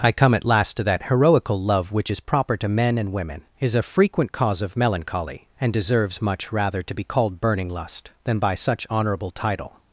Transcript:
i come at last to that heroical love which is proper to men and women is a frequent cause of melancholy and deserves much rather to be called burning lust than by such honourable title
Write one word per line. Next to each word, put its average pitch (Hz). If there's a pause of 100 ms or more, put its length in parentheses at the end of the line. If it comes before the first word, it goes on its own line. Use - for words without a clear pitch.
i 117
come 127
at 101
last 110
to 107
that 95
heroical 127
love 95
which 107
is 101
proper 135
to 104
men 117
and 104
women 85 (160)
is 120
a 117
frequent 180
cause 104
of 98
melancholy 92 (100)
and 120
deserves 107
much 101
rather 101
to 92
be 104
called 104
burning 98
lust - (120)
than 113
by 98
such -
honourable 104
title - (120)